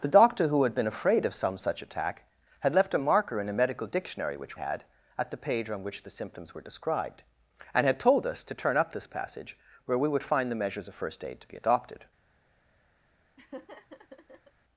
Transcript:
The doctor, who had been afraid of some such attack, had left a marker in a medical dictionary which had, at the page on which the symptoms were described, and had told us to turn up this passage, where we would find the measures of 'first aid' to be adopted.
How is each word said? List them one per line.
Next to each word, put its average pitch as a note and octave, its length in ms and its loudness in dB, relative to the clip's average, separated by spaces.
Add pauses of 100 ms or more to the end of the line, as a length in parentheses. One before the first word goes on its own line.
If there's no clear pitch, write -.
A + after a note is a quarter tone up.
The E3+ 200 8
doctor, A3+ 260 6
who D3 160 4
had B2 100 2
been A#2 140 0
afraid F3+ 400 2
of G2 80 -2
some F#2+ 240 -2
such - 240 -4
attack, - 400 -6 (380)
had C#3 120 0
left F#3 220 2
a D#3 40 2
marker D3 400 0
in G2+ 80 -4
a G#2 60 -4
medical B2 320 0
dictionary D#2+ 500 -4
which C#2 220 -12
had, D2 300 -6 (320)
at - 140 -4
the - 80 -8
page A#2 320 -4
on G2+ 140 -6
which G2+ 180 -8
the - 80 -16
symptoms - 460 -12
were D2+ 120 -12
described, A#2+ 540 -4 (500)
and B2+ 140 2
had C3 140 2
told C4 260 4
us D#2 200 -4
to - 100 -8
turn C3+ 220 0
up E3 160 0
this G2+ 140 -8
passage, - 520 -10 (260)
where B2 120 2
we C#3+ 120 2
would C#3+ 140 0
find C3 260 0
the A2+ 120 -2
measures G2 260 -4
of F#2+ 80 -16
'first - 280 -6
aid' B1+ 180 -8
to - 60 -20
be - 100 -16
adopted. - 480 0 (2750)